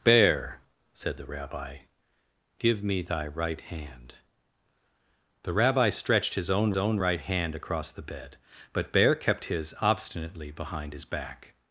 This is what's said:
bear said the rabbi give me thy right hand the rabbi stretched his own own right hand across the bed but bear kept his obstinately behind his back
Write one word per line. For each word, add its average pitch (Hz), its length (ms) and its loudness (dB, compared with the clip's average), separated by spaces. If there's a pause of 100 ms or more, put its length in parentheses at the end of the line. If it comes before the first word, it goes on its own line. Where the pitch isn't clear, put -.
bear 92 580 6 (320)
said - 240 -6
the 71 80 -12
rabbi 71 520 -8 (800)
give 113 260 0
me 98 180 -2
thy 80 260 -2
right 80 340 -4
hand 71 540 -12 (1300)
the 90 100 -4
rabbi 120 360 4
stretched - 460 0
his 90 140 -2
own 101 260 4
own 101 240 0
right 90 220 0
hand 87 340 -2
across 80 360 -6
the - 100 -12
bed 73 360 -12 (360)
but 90 180 -2
bear 113 240 6
kept - 300 0
his 80 360 -4
obstinately 85 680 -2
behind 78 420 -6
his 71 120 -12
back - 480 -10 (180)